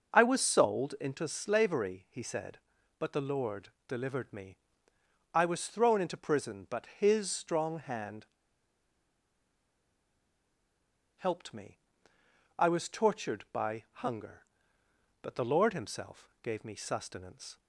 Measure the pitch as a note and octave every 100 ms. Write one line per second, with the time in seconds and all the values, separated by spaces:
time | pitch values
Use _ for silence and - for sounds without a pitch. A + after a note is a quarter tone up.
0 | _ A3 A#3+ C4 - - A2+ G#2+ C#3+ -
1 | C#3 C3+ D#3+ - - G#3 A3 D3+ G2 F#2
2 | _ - A2+ A2 F#2+ - _ _ _ _
3 | - D3+ C#3 C#3 A#2+ G2+ - _ - B2
4 | C3 C3 A2+ G#2+ F#2+ F#2 _ _ _ _
5 | _ _ _ D#3+ E3+ E3+ - - A#3 G#3+
6 | E3+ D#3+ - D3 - G2 F#2 A#2 - -
7 | G3+ A3 F#3+ - - E3 D#3+ D#3+ C3 A#2+
8 | G#2 G#2+ - _ _ _ _ _ _ _
9 | _ _ _ _ _ _ _ _ _ _
10 | _ _ _ _ _ _ _ _ _ _
11 | _ _ F#3+ F3 - A2 G2+ _ _ _
12 | _ _ _ _ _ - F3 E3+ - -
13 | A3 - - G#2+ - A2+ G#2+ A2 _ -
14 | - A2+ - - _ _ _ _ _ _
15 | _ _ C3 - A#2+ D3+ A3 F#3 G#2 -
16 | G2 - - _ A#2+ G#2+ A#2 G2+ - A#2
17 | - F#2+ F#2 - - -